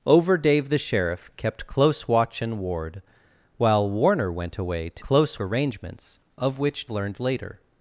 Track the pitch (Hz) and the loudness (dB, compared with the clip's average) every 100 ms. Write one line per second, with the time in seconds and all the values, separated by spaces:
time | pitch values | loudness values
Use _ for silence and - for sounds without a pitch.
0 | - 160 170 180 151 147 135 147 - 110 | 6 4 6 2 4 2 2 -2 0 0
1 | 87 90 - - 117 - - - 151 143 | 0 -4 -10 -6 -6 -6 -6 2 2 2
2 | - 113 113 - 113 110 92 85 80 90 | 2 2 2 -4 -6 -4 -4 -4 -6 -12
3 | _ _ _ _ _ _ 117 107 101 101 | _ _ _ _ _ _ 4 4 2 2
4 | 160 196 95 85 87 - 90 85 82 - | 2 2 -2 -4 -6 -6 -4 -4 -6 -10
5 | - 139 151 - 95 117 143 107 92 - | 2 2 2 -2 -4 -2 -2 -4 -14 -14
6 | - - _ _ 131 135 143 - - 104 | -18 -18 _ _ -4 -2 -4 -4 -8 -6
7 | 101 98 127 135 - - _ _ | -6 -4 -4 -4 -8 -16 _ _